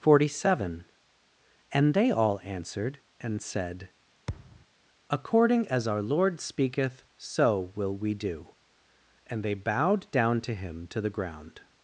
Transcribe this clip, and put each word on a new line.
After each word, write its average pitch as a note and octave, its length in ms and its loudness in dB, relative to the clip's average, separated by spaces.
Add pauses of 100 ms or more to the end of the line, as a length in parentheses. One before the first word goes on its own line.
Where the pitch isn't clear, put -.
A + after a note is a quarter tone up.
Forty D3 380 6
seven, F#2 460 0 (840)
And D3 220 4
they G#3+ 160 2
all A2 340 2
answered G2+ 540 -6 (220)
and A2 200 -4
said, F2+ 500 -6 (1200)
according A3+ 580 2
as A#2+ 200 0
our G#2 140 0
lord D#3+ 400 0
speaketh C3 600 -2 (120)
so G#2 580 0
will G2 220 -2
we G#2+ 180 -2
do, F2+ 340 -6 (800)
and A2 160 -4
they G#2 100 0
bowed B2+ 560 0
down A#2 320 2
to A#2 140 -6
him E2+ 340 -8
to A2 120 -4
the G#2 100 0
ground. D#2 500 -8 (220)